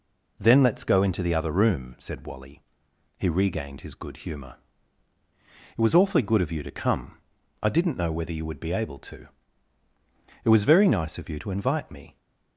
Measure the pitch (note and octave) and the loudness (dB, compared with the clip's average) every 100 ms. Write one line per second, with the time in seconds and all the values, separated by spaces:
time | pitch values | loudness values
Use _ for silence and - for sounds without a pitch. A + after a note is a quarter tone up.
0 | _ _ _ _ G2+ C3+ C3 - - G2 | _ _ _ _ 6 6 6 2 2 2
1 | G2 F2+ E2+ E2 D#2 E2 A2+ D2+ B1+ B1+ | 2 0 0 0 0 2 2 2 -6 -12
2 | - D2 D2 C2+ C2+ C#2+ _ _ _ _ | -10 -8 -10 -12 -14 -18 _ _ _ _
3 | _ _ F#2 D#2+ G2 E2 C#2+ C#2 D#2+ - | _ _ 0 2 0 -2 -8 -10 -12 -10
4 | D2+ C#2 F2+ D2 C2 - _ _ _ _ | -10 -8 -8 -8 -10 -18 _ _ _ _
5 | _ _ _ _ _ - - - A2+ E3 | _ _ _ _ _ -20 -16 0 4 4
6 | G3 D#3+ G#2 A2 E2+ D#2+ C#2 - B2+ C#2+ | 4 0 2 2 2 -2 -6 -4 -2 -2
7 | B1+ - _ _ _ _ G#2+ A2 E3+ - | -6 -20 _ _ _ _ -2 0 -2 -2
8 | E2+ D#2+ D#2+ D#2+ D#2 D2+ E2 F#2+ G#2+ C#2 | -2 -2 -4 -6 -6 -6 -4 -4 -4 -8
9 | - - - _ _ _ _ _ _ _ | -14 -16 -18 _ _ _ _ _ _ _
10 | _ _ _ - A#2+ A2 G#2+ E3+ G3+ G2 | _ _ _ -4 4 4 6 4 6 2
11 | D#2+ - D#2+ D2+ G2+ G2 A2+ D3+ - C#2+ | -2 -6 -6 -6 -4 -4 -2 -4 -6 -16
12 | - _ _ _ _ | -16 _ _ _ _